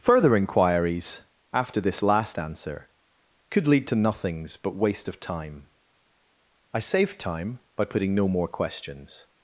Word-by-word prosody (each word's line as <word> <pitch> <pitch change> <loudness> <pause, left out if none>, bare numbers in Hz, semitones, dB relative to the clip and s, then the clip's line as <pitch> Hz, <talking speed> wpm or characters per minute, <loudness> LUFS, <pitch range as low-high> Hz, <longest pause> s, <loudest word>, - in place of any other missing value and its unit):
Further 245 - +7
inquiries, 85 -3 +2 0.3
after 125 -3 0
this 100 -3 0
last 105 0 +2
answer, 80 -1 -6 0.6
could 200 -8 +2
lead 140 -2 +5
to 125 - +1
nothings 95 -7 -1
but - - -6
waste 100 0 0
of 95 0 -12
time. 75 -5 -8 1.1
I 115 - -1
saved 195 - +3
time 95 +8 -4 0.2
by 105 - 0
putting 100 -2 -1
no 100 -2 +2
more 90 -2 0
questions. 70 0 -6
100 Hz, 140 wpm, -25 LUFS, 85-110 Hz, 1.1 s, Further